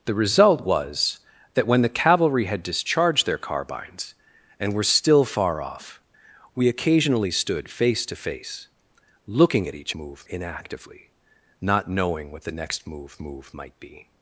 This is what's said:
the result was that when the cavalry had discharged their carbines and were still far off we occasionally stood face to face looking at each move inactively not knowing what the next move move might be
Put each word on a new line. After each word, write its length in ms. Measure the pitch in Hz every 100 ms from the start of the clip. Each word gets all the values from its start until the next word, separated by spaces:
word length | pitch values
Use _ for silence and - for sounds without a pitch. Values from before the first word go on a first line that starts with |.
the 80 | -
result 460 | 104 104 - 208 156
was 580 | - 80 71 76 - - _ _ _
that 140 | - 107
when 140 | 123
the 80 | 117
cavalry 560 | - 160 175 160 131
had 180 | 95 101
discharged 640 | 87 - - - 170 147
their 120 | - 78
carbines 800 | - 71 69 60 - 90 - - _ _ _ _
and 140 | 101
were 100 | 104
still 420 | 101 - - 147
far 360 | 127 - 92 78
off 400 | 67 65 - - _ _ - - -
we 140 | - 123
occasionally 600 | 120 160 160 147 120 98
stood 380 | - - 85 -
face 360 | - 120 113
to 100 | -
face 540 | - - 67 - - - _ _ _ _ _ -
looking 400 | 113 170 117 80
at 80 |
each 180 | 71 71
move 340 | 85 73 69 -
inactively 840 | 90 87 82 - - - - _ _ _ _ _ _
not 280 | 95 101 -
knowing 440 | 95 90 80 73
what 100 | 76
the 100 | -
next 340 | 80 78 - -
move 340 | 76 71 -
move 360 | 78 69 67
might 240 | 73 67 _
be 300 | 71 - _ _